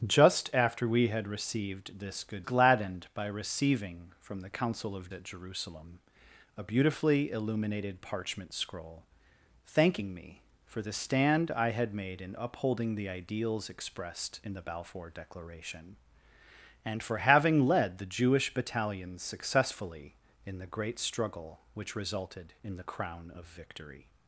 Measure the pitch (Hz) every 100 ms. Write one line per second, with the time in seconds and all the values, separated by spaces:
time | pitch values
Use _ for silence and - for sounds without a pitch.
0 | 107 - 160 - - 135 120 - 117 120
1 | 117 110 101 104 - 113 101 95 - 98
2 | 98 - - 101 87 123 127 123 98 90
3 | - - 104 104 101 - 139 127 98 87
4 | 87 - - 98 92 - 117 113 110 98
5 | 90 92 92 92 92 95 - 80 85 87
6 | _ _ - - _ - 98 117 151 -
7 | 156 143 147 110 107 110 104 104 101 92
8 | - 95 87 - 90 - - 90 82 82
9 | _ _ _ _ _ _ - - 170 175
10 | 101 90 - 90 _ _ _ - 104 101
11 | - 135 143 156 165 117 117 110 117 101
12 | 95 92 90 - 123 - 131 117 117 107
13 | 98 92 90 110 113 110 98 92 - -
14 | 87 - - - 107 95 85 85 85 92
15 | 82 82 80 90 85 82 - 85 85 104
16 | _ _ _ _ - - - _ 110 110
17 | - 107 113 143 160 156 131 175 101 90
18 | 98 104 123 135 - - - 120 107 98
19 | 90 90 - - - 135 127 - 92 80
20 | 73 _ _ _ - 95 92 - 107 120
21 | - - 110 87 80 80 _ 107 101 110
22 | 98 104 95 - 85 - 104 90 - -
23 | 92 85 85 85 82 - 80 - 76 69
24 | - _